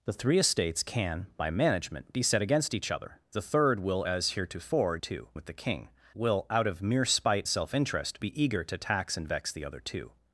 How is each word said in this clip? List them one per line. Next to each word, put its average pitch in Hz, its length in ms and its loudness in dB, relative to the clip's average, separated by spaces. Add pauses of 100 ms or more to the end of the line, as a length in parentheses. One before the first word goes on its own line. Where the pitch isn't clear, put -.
The - 80 0
Three 147 260 4
Estates 85 420 2
can, 90 460 -2 (100)
by 78 140 0
management, 92 600 0
be 127 120 -2
set 110 180 4
against 139 320 2
each - 160 -2
other; - 300 -4 (140)
the 107 80 0
Third 139 380 2
will, 92 240 0
as 90 280 0
heretofore, 92 680 -2
two 80 360 -8
with - 120 -12
the 80 80 -12
King; 76 360 -6 (240)
will, 107 380 0
out 113 160 2
of 90 160 -2
mere 120 220 2
spite - 420 2
self 85 260 -2
interest, 135 460 -2
be 107 200 -4
eager 117 240 2
to 92 140 -6
tax - 400 -2
and 78 100 -6
vex 76 240 -2
the 76 140 -8
other 69 140 -10
two. - 320 -8 (220)